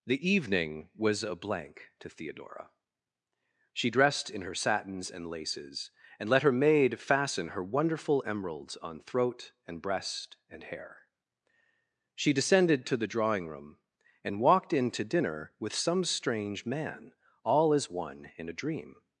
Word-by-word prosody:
The 135 Hz, +9 st, +1 dB
evening 85 Hz, -, +1 dB
was 110 Hz, -1 st, +1 dB
a 105 Hz, -5 st, -4 dB
blank 85 Hz, -5 st, -8 dB
to -, -, -14 dB
Theodora. -, -, -13 dB, 1.0 s
She 120 Hz, -, 0 dB
dressed 140 Hz, +4 st, +4 dB
in -, -, -8 dB
her -, -, -9 dB
satins 95 Hz, -1 st, -1 dB
and 85 Hz, -2 st, -11 dB
laces, 75 Hz, -4 st, -6 dB, 0.3 s
and 105 Hz, -, -7 dB
let 135 Hz, +3 st, +6 dB
her -, -, +6 dB
maid 140 Hz, +1 st, +5 dB
fasten 140 Hz, -, +1 dB
her 90 Hz, +2 st, -6 dB
wonderful 145 Hz, -, 0 dB
emeralds 105 Hz, -3 st, -6 dB
on 80 Hz, -2 st, -11 dB
throat 125 Hz, -, -2 dB, 0.2 s
and 85 Hz, -1 st, -10 dB
breast -, -, -5 dB
and -, -, -17 dB
hair. -, -, -13 dB, 1.1 s
She 150 Hz, -, +3 dB
descended 150 Hz, 0 st, +5 dB
to 135 Hz, -, +1 dB
the 110 Hz, -2 st, -2 dB
drawing 110 Hz, -4 st, 0 dB
room 75 Hz, -1 st, -15 dB, 0.5 s
and 100 Hz, +2 st, -5 dB
walked 185 Hz, +7 st, +5 dB
in 125 Hz, -3 st, +2 dB
to -, -, -3 dB
dinner 80 Hz, -, -2 dB
with 110 Hz, -1 st, -6 dB
some 175 Hz, +2 st, +1 dB
strange 105 Hz, -, -2 dB
man 140 Hz, +5 st, -6 dB, 0.3 s
all 155 Hz, +1 st, +5 dB
as 145 Hz, -4 st, +2 dB
one 75 Hz, -5 st, -9 dB
in 85 Hz, 0 st, -10 dB
a -, -, -8 dB
dream. -, -, -7 dB
110 Hz, 155 wpm, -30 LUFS, 85-140 Hz, 1.1 s, let